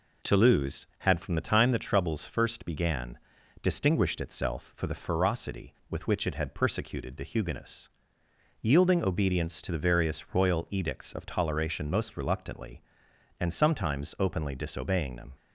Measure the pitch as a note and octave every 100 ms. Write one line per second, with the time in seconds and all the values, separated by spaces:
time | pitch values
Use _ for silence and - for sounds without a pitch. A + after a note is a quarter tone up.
0 | _ _ - G2 A#2+ F2 C#2 - - _
1 | - F2 - E2 - A2 B2 A#2 - G#2
2 | F2 D2+ - - A2+ - - D#2 E2+ C#2
3 | A#1+ - _ _ _ - F#2 - C#3+ D#3
4 | F#2 - C2+ - B1+ A#1+ - - F2+ D2+
5 | - E2 F#2 A#2+ - - A#1+ _ _ D#2+
6 | - G#2 - D#2 D2 - B2+ - - C#2+
7 | B1+ B1+ C#2+ A2+ E2+ C2 - - - _
8 | _ _ _ _ _ _ A2 D3+ F3+ F3
9 | G2+ F#2 G2 F2+ E2 - - E2 F2 E2+
10 | D#2+ D#2 - F2+ F#2+ E2 - G2 E2+ B1+
11 | - - - - D#2+ D2+ D#2 - D2 F#2+
12 | A2 - C#2+ F#2+ - - A#1 A#1 _ _
13 | _ _ _ _ F2 - D#3 D3+ F2 C#2
14 | D2 - F#2+ E2 D2 C2 D2 - C2 F#2
15 | C#2+ A#1+ A1 - _